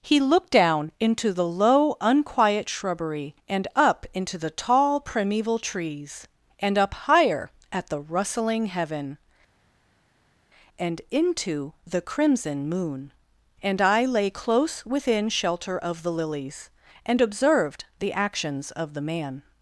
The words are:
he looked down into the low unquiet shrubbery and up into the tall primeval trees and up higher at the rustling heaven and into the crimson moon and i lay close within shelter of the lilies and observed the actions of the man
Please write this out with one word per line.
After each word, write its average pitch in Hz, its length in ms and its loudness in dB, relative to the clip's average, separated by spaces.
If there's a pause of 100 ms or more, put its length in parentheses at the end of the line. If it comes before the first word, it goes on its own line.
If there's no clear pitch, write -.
he 294 160 4
looked 277 320 4
down 160 480 4
into 226 320 0
the 175 140 0
low 240 560 4
unquiet 220 680 2
shrubbery 156 680 -6 (120)
and - 280 -2
up 277 400 2
into 185 240 -4
the 156 100 -4
tall 285 500 2
primeval 220 600 -2
trees 151 680 -8 (320)
and 202 160 0
up 196 200 2
higher 269 560 2 (200)
at 190 160 -6
the 147 140 -6
rustling 220 640 -2
heaven 156 540 -6 (1600)
and 170 220 -4 (100)
into 214 600 -2 (140)
the 175 160 -4
crimson 160 680 0
moon 151 460 -6 (480)
and 196 180 -2
i 208 240 4
lay 220 260 0
close - 560 0
within 226 440 0
shelter 180 480 -4
of 170 240 -6
the 175 100 -2
lilies 151 580 -6 (360)
and 240 160 2
observed 233 640 2 (140)
the 196 120 -4
actions 156 600 -4
of 156 220 -6
the 143 80 -6
man 147 420 -6 (180)